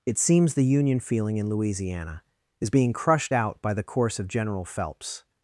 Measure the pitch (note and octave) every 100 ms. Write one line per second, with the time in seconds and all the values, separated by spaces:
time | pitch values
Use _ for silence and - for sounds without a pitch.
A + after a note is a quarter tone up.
0 | - A2 - E3+ E3+ C#3 C3 C#3 C#3+ B2+
1 | - A#2 G#2+ G#2+ G#2 G#2+ G#2+ F#2+ F#2+ F2+
2 | D#2+ D#2+ _ _ _ _ G#2+ C#3 B2 A2+
3 | - D#3 - B2+ G#2+ - G#2+ G#2 - C3
4 | A#2 - F#2 A#2+ G#2+ G2 F2 - E2 -
5 | - - _ _